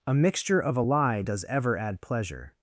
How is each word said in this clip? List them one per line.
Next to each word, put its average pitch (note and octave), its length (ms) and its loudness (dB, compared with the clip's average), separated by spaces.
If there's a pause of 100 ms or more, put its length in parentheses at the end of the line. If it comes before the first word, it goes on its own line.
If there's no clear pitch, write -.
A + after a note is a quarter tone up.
A C3 80 2
mixture F#3 440 2
of C#3 180 0
a B2+ 40 2
lie B2 420 2
does G2 280 -4
ever B2 280 0
add G#2 240 -4
pleasure. D#2 600 -6